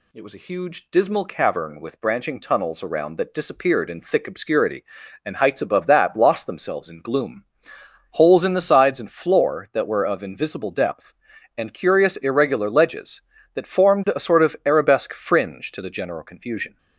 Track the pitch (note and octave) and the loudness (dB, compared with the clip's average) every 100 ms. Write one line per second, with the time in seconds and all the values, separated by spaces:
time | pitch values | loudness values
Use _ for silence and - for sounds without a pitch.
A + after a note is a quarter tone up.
0 | _ A#2+ - F#2+ - F3+ F3+ E3 _ F3 | _ -20 -18 -18 -12 -10 -10 -12 _ 0
1 | F#3+ G#3 - - B2 F2 D#2 D2+ D#2+ - | 2 -4 -6 0 0 0 -8 -10 -16 -6
2 | A2 A#2 - B2 - B2 E2+ D#2+ F#2 D#2 | -4 -4 -6 -12 -2 -2 -2 -6 -6 -6
3 | D2 E2 F#2 - D3 - F3+ C3+ E2 E2+ | -6 -6 -6 -4 -6 -4 0 0 -2 -10
4 | - D3+ - - - D3+ G2 C2+ _ - | -4 -4 -4 -12 -2 0 0 -4 _ -20
5 | - - G#2 F#2+ C3+ C#3 G2 G2+ E2 C#3+ | -20 -16 -12 0 0 0 0 0 4 4
6 | F2+ A2 B2 E3 - E2 - D2+ D2 E2 | 4 4 4 4 -6 -8 -8 -8 -10 -12
7 | A2+ C3 G2+ - _ _ - - - _ | -4 -4 -4 -12 _ _ -20 -20 -20 _
8 | _ - E3 F#3 F#3 F#3 - C#3 C3+ C3 | _ 4 8 8 4 0 4 4 4 0
9 | G#2 - E3+ F#3 D2+ D2+ G2+ A2+ G2+ G#2+ | -12 -8 2 2 2 -4 -6 -6 -2 -2
10 | F#2+ F#2+ G2 G2 D#3 - G#2 F2 G#2+ - | -2 -4 -8 -6 -6 -4 -6 -2 -2 -2
11 | - _ _ - _ - A2+ - F3+ F#3+ | -18 _ _ -20 _ -10 -10 -2 0 4
12 | F#3+ - C3+ C3+ D3 B2+ G#2 B2 D#3+ - | 2 0 0 2 2 0 0 2 2 0
13 | - - _ _ _ - - - G3 G3+ | -8 -8 _ _ _ -12 -4 2 4 4
14 | G3+ - - E3 D#3+ - C#3+ D#3 C#3 C3+ | 0 -4 2 4 4 0 0 2 4 2
15 | - - - E3 G2 C2 - - F#2 F#2 | 0 -10 0 0 0 -8 -14 -10 -10 -8
16 | F2+ E2 - F#2 B2 A2 - _ _ | -8 -10 -14 -14 -10 -8 -8 _ _